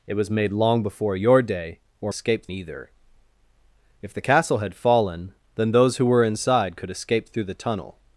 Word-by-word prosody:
"It -, -, -6 dB
was 105 Hz, 0 st, -2 dB
made 105 Hz, -2 st, -1 dB
long 110 Hz, +2 st, +2 dB
before 105 Hz, 0 st, -4 dB
your 125 Hz, +7 st, +5 dB
day, 85 Hz, -9 st, -7 dB, 0.2 s
or 105 Hz, -1 st, -5 dB
escape 110 Hz, +2 st, -3 dB
either. 90 Hz, -3 st, -12 dB, 1.1 s
If -, -, -14 dB
the -, -, -8 dB
castle -, -, +3 dB
had 100 Hz, -4 st, -6 dB
fallen, 95 Hz, -6 st, +1 dB, 0.2 s
then 110 Hz, 0 st, -1 dB
those 125 Hz, +1 st, +4 dB
who 130 Hz, -, +2 dB
were 120 Hz, -1 st, +5 dB
inside 110 Hz, -3 st, 0 dB
could 95 Hz, +1 st, -11 dB
escape 110 Hz, +4 st, -3 dB
through 110 Hz, -3 st, -5 dB
the 95 Hz, -, -8 dB
tunnel. -, -, -7 dB
105 Hz, 185 wpm, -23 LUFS, 95-115 Hz, 1.1 s, your